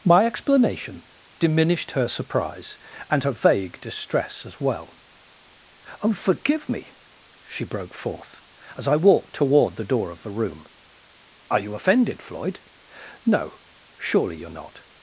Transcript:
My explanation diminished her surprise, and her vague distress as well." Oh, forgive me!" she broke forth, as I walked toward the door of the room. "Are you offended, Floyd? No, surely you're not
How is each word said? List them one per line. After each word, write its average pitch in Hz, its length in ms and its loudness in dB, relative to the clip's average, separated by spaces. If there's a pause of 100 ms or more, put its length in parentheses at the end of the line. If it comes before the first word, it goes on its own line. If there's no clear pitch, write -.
My 185 220 6
explanation 233 760 0 (360)
diminished 160 520 2
her 127 160 0
surprise, - 720 -4 (320)
and 143 140 2
her 139 100 0
vague 110 500 2
distress - 640 -6
as - 160 -14
well." 101 360 -4 (1040)
Oh, 226 100 0
forgive - 560 0
me!" 76 260 -6 (480)
she - 220 -8
broke 92 280 -8
forth, - 480 -10 (360)
as 110 100 -6
I 139 100 4
walked 160 360 4
toward 131 440 4
the 110 80 -6
door 104 260 0
of 85 120 -16
the 107 80 -8
room. 95 380 -4 (840)
"Are 113 80 2
you 104 160 -4
offended, 185 460 2
Floyd? 98 400 -8 (640)
No, 131 340 0 (380)
surely 107 400 0
you're 82 120 -12
not 78 340 -14 (200)